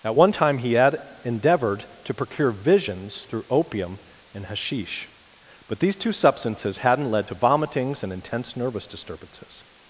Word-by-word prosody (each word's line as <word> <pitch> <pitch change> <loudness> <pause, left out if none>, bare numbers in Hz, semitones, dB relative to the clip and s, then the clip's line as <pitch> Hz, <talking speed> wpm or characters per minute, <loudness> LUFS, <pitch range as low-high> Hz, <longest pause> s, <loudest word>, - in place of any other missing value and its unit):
At 110 0 -2
one 185 - +8
time 150 -9 +2
he 120 -1 -1
had 130 +4 +5 0.2
endeavored 115 - +1 0.2
to - - -5
procure 140 -5 -1
visions 105 - +1
through 110 -1 -8
opium 100 - -1 0.3
and 100 0 -12
hashish, 105 +1 -5 0.6
but - - -7
these 195 +3 +2
two 220 +3 -1
substances 110 - +1
hadn't 125 +2 +2
led 105 -1 0
to - - -9
vomitings 140 -1 +1
and 95 - -5
intense 115 +8 -7
nervous 120 -4 -4
disturbances. - - -13
120 Hz, 150 wpm, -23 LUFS, 105-145 Hz, 0.6 s, one